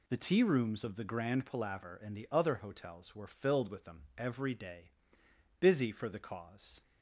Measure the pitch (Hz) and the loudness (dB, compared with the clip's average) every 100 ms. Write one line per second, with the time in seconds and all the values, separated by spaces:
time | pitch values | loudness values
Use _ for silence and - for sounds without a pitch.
0 | _ 123 - 196 233 135 113 107 117 101 | _ -2 4 4 6 6 4 0 -4 -6
1 | 101 117 117 131 131 127 104 98 87 87 | -4 -2 2 0 0 -4 -2 -4 -10 -12
2 | 107 104 113 151 165 110 104 95 90 85 | -10 -10 2 4 4 0 -6 -12 -14 -14
3 | - 107 101 - 135 143 107 98 - 82 | -14 -14 -14 -4 2 4 2 -6 -12 -18
4 | - - 123 120 135 120 95 87 87 _ | -18 -8 -8 -4 -4 -4 -8 -12 -18 _
5 | _ _ _ _ _ _ 185 165 120 - | _ _ _ _ _ _ 6 6 0 -2
6 | 117 101 - 90 85 101 - - _ _ | -6 -6 -10 -10 -12 -16 -14 -14 _ _